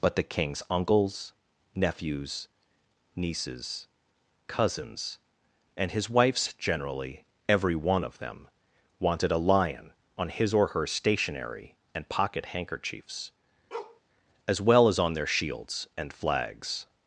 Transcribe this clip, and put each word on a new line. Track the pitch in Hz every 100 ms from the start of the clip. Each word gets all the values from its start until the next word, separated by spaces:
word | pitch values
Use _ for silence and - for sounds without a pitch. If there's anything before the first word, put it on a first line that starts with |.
But | 90
the | -
king's | - - 76 71 -
uncles, | 90 90 107 98 - - _ _ _ _
nephews, | 95 90 - 80 71 71 - - _ _ _ _ _ _
nieces, | - 85 80 67 64 - - - _ _ _ _ _ -
cousins, | - 110 - 58 53 - - _ _ _ _ _ -
and | 92
his | 107 104
wife's | 120 127 131 -
generally, | - - 82 69 67 65 69 _ _ -
every | 104 92 82
one | 80 92
of | 69 -
them, | 60 53 - _ _ _ _ _
wanted | 90 85 85
a | 82
lion | 87 98 85 64 53 _ _ -
on | 85
his | - 110
or | 107 98
her | 85 73
stationery | - 107 104 - 71 58 55 53 _ _
and | - -
pocket | - 98 82 -
handkerchiefs, | 90 87 - - - - - - _ _ _ _ - - - _ _ _ _ -
as | 98
well | 104 120 117
as | 90
on | 85
their | 80 73
shields | - 76 60 - - - -
and | 73
flags. | - 80 69 55 55 - - - _